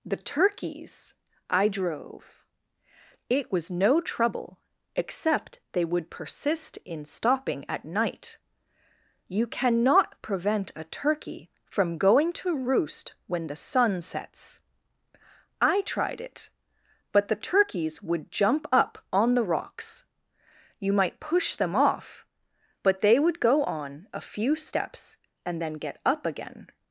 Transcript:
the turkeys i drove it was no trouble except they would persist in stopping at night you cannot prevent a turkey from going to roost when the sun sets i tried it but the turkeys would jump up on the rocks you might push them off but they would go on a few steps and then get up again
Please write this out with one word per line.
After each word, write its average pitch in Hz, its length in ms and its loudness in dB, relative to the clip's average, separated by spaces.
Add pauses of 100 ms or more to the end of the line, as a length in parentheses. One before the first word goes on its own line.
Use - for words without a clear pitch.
the 180 140 -4
turkeys - 960 -2 (340)
i 196 200 2
drove 185 760 -6 (840)
it 269 220 0
was 170 180 0
no 196 320 4
trouble - 560 -2 (380)
except - 640 -2 (140)
they 175 120 2
would 170 240 -2
persist - 760 -2
in 156 200 -8
stopping 233 640 0
at - 160 -4
night - 540 -4 (920)
you 214 180 0
cannot 247 760 2
prevent 196 520 -2
a - 120 -10
turkey - 640 -4 (160)
from 170 320 0
going 254 360 4
to 349 220 -2
roost 247 580 -2 (140)
when 165 200 -4
the 147 100 -6
sun 220 420 2
sets - 600 -6 (1000)
i 349 220 2
tried - 400 -4
it - 280 -10 (640)
but 202 160 4
the 214 80 0
turkeys 214 680 0
would 170 300 -4
jump 240 400 2
up - 280 2 (120)
on 226 220 4
the 247 100 2
rocks - 600 -4 (760)
you 196 140 0
might 196 260 2
push - 360 0
them 175 200 0
off - 480 0 (600)
but 190 180 4
they 220 180 6
would 320 220 2
go 262 220 4
on 151 500 -6
a 151 80 -6
few 254 340 -2
steps - 640 -4 (280)
and 170 160 -2
then 160 120 -2
get 151 320 -8
up 311 200 0
again - 460 -8 (200)